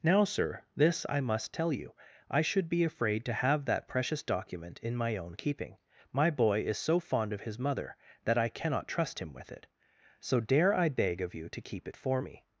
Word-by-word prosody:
Now, 190 +6 +7
sir, 205 0 -1
this 160 +4 +4
I 145 0 +1
must 110 -4 -1
tell 165 0 0
you: 140 - -5 0.3
I 145 - +3
should 175 +2 +1
be 170 0 +3
afraid 110 -9 0
to 120 - -1
have 140 +2 +3
that - - 0
precious 135 +4 -1
document 85 -1 -5
in 115 +1 -4
my 115 -2 0
own 85 -3 -8
keeping. 145 +8 -4 0.3
My 150 +6 +4
boy 110 -7 +3
is 110 - -1
so 165 +2 +3
fond 110 -11 -1
of 105 0 -4
his 110 0 -7
mother, 140 +1 -2 0.3
that 115 - +4
I 115 -1 +3
cannot - - -2
trust - - -1
him 80 - -7
with 65 - -15
it. - - -14 0.5
So 130 -1 +1
dare 145 - +5
I 175 -4 +3
beg 95 - 0
of 90 -1 -4
you 80 +1 -8
to - - -8
keep - - -10
it - - -9
for 130 0 0
me? - - -10
130 Hz, 220 wpm, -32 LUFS, 110-155 Hz, 0.5 s, Now